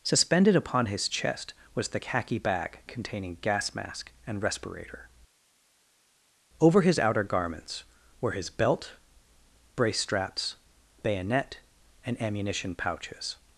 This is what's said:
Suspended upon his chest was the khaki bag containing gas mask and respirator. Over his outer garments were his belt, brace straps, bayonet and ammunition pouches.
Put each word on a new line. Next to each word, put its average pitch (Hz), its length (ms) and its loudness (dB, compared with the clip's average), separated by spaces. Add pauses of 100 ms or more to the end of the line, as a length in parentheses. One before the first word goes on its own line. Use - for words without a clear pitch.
Suspended 185 520 4
upon 127 320 2
his 101 200 -2
chest - 460 -4 (220)
was 110 140 -2
the 107 100 -4
khaki 117 420 -2
bag 95 500 -2
containing 98 540 -8
gas 101 320 0
mask - 380 -10 (160)
and 104 160 -4
respirator. 90 680 -6 (1500)
Over 170 220 8
his 170 160 4
outer 107 240 4
garments 85 600 -4 (380)
were 113 120 0
his 92 180 -6
belt, - 420 0 (800)
brace 113 240 2
straps, - 580 -2 (460)
bayonet 107 580 -2 (440)
and 123 160 -4
ammunition 101 540 -4
pouches. - 640 -6 (220)